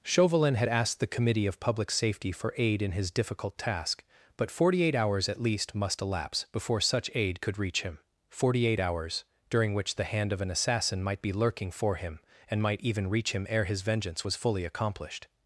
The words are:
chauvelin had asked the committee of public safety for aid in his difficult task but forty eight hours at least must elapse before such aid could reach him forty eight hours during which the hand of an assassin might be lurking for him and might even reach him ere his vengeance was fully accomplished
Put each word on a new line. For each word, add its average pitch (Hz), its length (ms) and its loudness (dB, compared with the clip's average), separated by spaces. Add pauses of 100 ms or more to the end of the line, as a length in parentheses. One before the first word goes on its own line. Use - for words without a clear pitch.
chauvelin 160 520 6
had 117 140 4
asked 117 340 0
the 110 60 2
committee 113 400 2
of 98 120 -2
public 110 320 0
safety 101 400 -2
for - 260 -4
aid 107 240 2
in 98 120 0
his 92 180 -2
difficult - 460 -4
task - 480 -4 (320)
but 110 140 -2
forty 180 320 4
eight 156 120 2
hours 101 320 2
at 104 140 -4
least 110 340 0
must 101 260 -2
elapse 92 520 -4
before 113 260 -2
such - 360 0
aid 98 260 0
could 101 180 -4
reach 95 240 -2
him 87 160 -8 (300)
forty 123 360 2
eight 113 140 2
hours 85 460 -2 (240)
during 110 240 2
which 101 220 -2
the 98 100 -2
hand 104 260 0
of 95 100 -2
an 95 100 -2
assassin 101 520 0
might 98 180 -2
be 98 120 -2
lurking 104 380 0
for 101 240 0
him 82 240 -8 (300)
and 107 140 0
might 107 180 0
even 104 280 0
reach 110 240 0
him 98 160 -2
ere 110 160 0
his 95 160 -2
vengeance 104 440 -2
was 98 120 -2
fully 98 300 0
accomplished - 640 -6 (160)